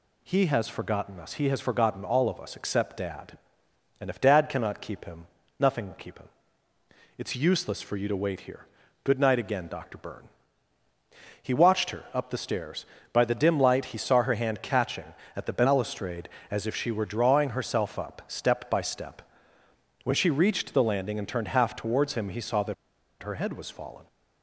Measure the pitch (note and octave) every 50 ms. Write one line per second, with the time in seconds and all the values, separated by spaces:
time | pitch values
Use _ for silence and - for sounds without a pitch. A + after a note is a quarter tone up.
0 | _ _ _ _ _ - - F#3+ G3 D#3 D3 A#2+ A2 - - - G#2 A2+ G#2+ G2+
1 | G2+ - G2 F#2 - - - - D3 C#3 C#3 B2 - C3 A2 A#2+ A#2 A2 G2 G2
2 | G2 F#2 A#2 C3 C3 G#2+ F2+ - - - - - - - - B2 A2+ - - -
3 | F#2 E2+ D#2 D2+ G2+ - - - _ _ _ _ _ _ _ _ _ _ _ _
4 | G2+ F#2+ F2+ - - C3 C#3+ D#3 D3 D3 - C3+ A#2 G#2 G2+ - - - G#2 -
5 | - F#2+ E2+ E2 E2+ _ _ _ _ _ _ _ C#3 C3+ - A#2+ G#2 F#2+ - -
6 | - F#2 - - E2 - _ _ _ _ _ _ _ _ _ _ _ _ _ _
7 | - _ _ - A#2 - - B2 C3+ F3 F#3 - - - G2+ - - - G#2 G2
8 | G2+ G2+ G#2 F#2 G2+ G2+ F#2+ F2 - - E2 - - _ _ _ _ _ _ _
9 | _ C3+ C3+ B2+ C#3 C3+ C3 A#2+ G#2+ F#2+ G#2+ F#2 E2+ D#2+ E2+ F2+ F2+ - - -
10 | - E2+ C2+ - - - _ _ _ _ _ _ _ _ _ _ _ _ _ _
11 | _ _ _ - - - - _ _ - B2+ C3+ E3 F3+ F#3 - - - - E2
12 | - - - - - - - - - - A2 F#2 E2 D#2 D#2 - - - - -
13 | - _ _ B2 A#2+ G#2+ A#2+ G#2+ D3 E3 E3 D3 C3+ B2+ B2+ C3+ C3+ - - A2+
14 | - - C3 B2 A2+ A2+ A#2 G#2+ A#2 A2 G#2+ G#2 - - C3+ B2+ A#2+ - - -
15 | E2 D#2+ D#2+ - - - - G2+ - - G2 - A#2+ C3 C#3 C3+ A#2 - - -
16 | G#2 F2+ F2 F2 E2+ - - - - - G#2 G#2 F#2+ A2 - - - A#2+ A2 G#2
17 | G#2+ F2+ G2+ A2 A#2+ B2 C3+ D3 D3 C3+ G#2+ G#2+ G#2 - - A2+ G#2+ G2 - -
18 | E2 C2+ - - - - - - - B2+ A#2+ - - - A2+ G2+ F#2 - - -
19 | E2 C#2+ - - - _ _ _ _ _ _ _ _ _ _ _ _ _ _ _
20 | _ B2 C#3 - - F3 C#3 C#3 F3+ G#3+ G#3 - - - - C#3+ A#2+ A2 G#2 G2
21 | F#2 G2 G#2+ G#2+ G#2 - - A#2+ A2 F#2 - C3 A#2+ A2 - - - A2+ A#2 C3+
22 | D3 C#3+ - A#2 G#2 G2 F#2+ A#2 A2 - - G#2+ G2+ G#2+ G2 _ _ _ _ _
23 | _ _ _ _ - G#2+ G2 A#2 F3+ G#3+ D#3 F#2 D#2 - - - D2 B1+ A1+ -
24 | - _ _ _ _ _ _ _